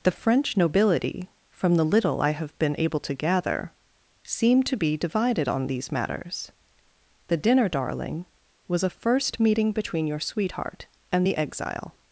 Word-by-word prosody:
The 185 Hz, -, +5 dB
French 235 Hz, +5 st, +1 dB
nobility, 185 Hz, +1 st, +2 dB, 0.2 s
from 175 Hz, -2 st, +2 dB
the 165 Hz, -, +4 dB
little 210 Hz, +4 st, +2 dB
I 145 Hz, -, +3 dB
have 150 Hz, 0 st, -7 dB
been 150 Hz, -2 st, +1 dB
able 160 Hz, -2 st, 0 dB
to 140 Hz, -, -4 dB
gather, 175 Hz, +6 st, -1 dB, 0.5 s
seem 250 Hz, +3 st, +4 dB
to 260 Hz, 0 st, -1 dB
be 155 Hz, -7 st, 0 dB
divided 180 Hz, -, 0 dB
on 130 Hz, +1 st, -1 dB
these 130 Hz, -1 st, -5 dB
matters. -, -, -4 dB, 0.8 s
The 170 Hz, -, +2 dB
dinner, 230 Hz, -, +4 dB
darling, 155 Hz, +2 st, -4 dB, 0.4 s
was 175 Hz, 0 st, 0 dB
a 185 Hz, -, +2 dB
first 240 Hz, +6 st, 0 dB
meeting 220 Hz, -1 st, +3 dB
between 170 Hz, -7 st, -2 dB
your 150 Hz, 0 st, -3 dB
sweetheart 195 Hz, +2 st, -4 dB, 0.3 s
and 180 Hz, +1 st, +3 dB
the 195 Hz, -, +1 dB
exile. 155 Hz, -3 st, -5 dB
180 Hz, 160 wpm, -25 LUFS, 155-220 Hz, 0.8 s, The